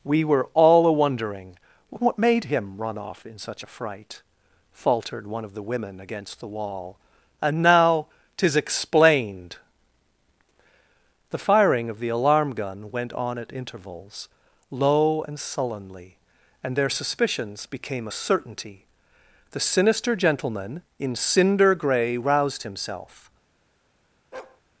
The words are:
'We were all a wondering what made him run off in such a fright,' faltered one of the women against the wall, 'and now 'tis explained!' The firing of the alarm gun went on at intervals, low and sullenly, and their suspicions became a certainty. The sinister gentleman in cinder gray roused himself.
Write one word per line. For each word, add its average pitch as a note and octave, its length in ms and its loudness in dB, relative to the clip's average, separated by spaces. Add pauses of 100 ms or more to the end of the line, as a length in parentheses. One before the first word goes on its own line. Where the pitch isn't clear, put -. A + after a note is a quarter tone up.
'We D3 200 2
were D3 300 2
all E3 340 8
a E3 40 6
wondering A2 640 0 (320)
what - 280 0
made A#3 280 2
him G#2 320 -4
run A2 200 -6
off G2+ 280 -12
in A2 120 -16
such - 260 -12
a - 60 -14
fright,' G#2+ 540 -12 (520)
faltered A#2 540 -2
one A2 180 -8
of G2 100 -14
the G#2+ 80 -8
women G#2 360 -6
against G2+ 400 -12
the A#2+ 80 -12
wall, G2+ 500 -10 (460)
'and D#3 200 0
now E3+ 440 6 (300)
'tis D#3+ 180 2
explained!' C3+ 1000 2 (1700)
The - 80 -6
firing E3 500 4
of G#2+ 100 -8
the A#2 100 -4
alarm C#3 460 2
gun G2+ 380 -8
went B2 200 -4
on B2 260 -4
at A#2 140 -12
intervals, G2 760 -12 (420)
low D3 540 2
and D3 140 -12
sullenly, F#2+ 760 -8 (480)
and B2+ 140 -4
their C#3 120 2
suspicions - 760 -4
became B2 400 -8
a G#2 60 -8
certainty. A2 720 -4 (680)
The C#3+ 60 -8
sinister A3 560 2
gentleman C#3 680 -2 (160)
in C3 160 -4
cinder F#3+ 580 4
gray B2 460 0
roused C#3+ 440 0
himself. F#2+ 680 -12 (1500)